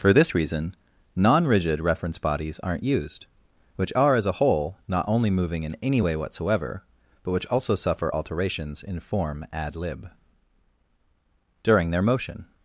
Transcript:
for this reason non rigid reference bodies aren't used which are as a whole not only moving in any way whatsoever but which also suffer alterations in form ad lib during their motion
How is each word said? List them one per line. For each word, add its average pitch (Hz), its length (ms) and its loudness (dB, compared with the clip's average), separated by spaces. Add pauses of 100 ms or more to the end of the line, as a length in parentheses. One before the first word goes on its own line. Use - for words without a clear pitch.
for 98 120 6
this 151 200 6
reason 80 420 -2 (400)
non 123 300 4
rigid 85 340 2
reference 82 380 -2
bodies 78 460 -4
aren't 90 180 -2
used 110 460 -4 (480)
which 95 220 -2
are 139 180 4
as 107 100 0
a 98 140 2
whole 90 380 2 (100)
not 90 220 0
only 113 200 2
moving 85 360 0
in 78 180 -6
any 131 180 0
way 85 160 2
whatsoever 82 680 -4 (400)
but 90 80 -4
which 90 160 -2
also 123 260 0
suffer 85 420 -2
alterations 80 680 -4
in 90 160 -8
form 78 540 -4
ad 78 200 -6
lib 82 360 -8 (1500)
during 92 280 4
their 87 100 2
motion 104 440 -2 (200)